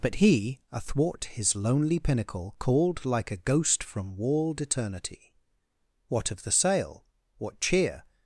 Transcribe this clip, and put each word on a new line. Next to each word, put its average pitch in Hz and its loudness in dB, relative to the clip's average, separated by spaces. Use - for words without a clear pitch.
But 123 0
he, 131 4
athwart - -2
his - -2
lonely 143 0
pinnacle 104 -2
Called 156 2
like 120 -2
a 104 -6
ghost 143 0
from 95 -8
walled 151 -2
eternity: 104 -6
'What - -2
of 101 -10
the - -6
sail? 165 0
What - -8
cheer? 156 0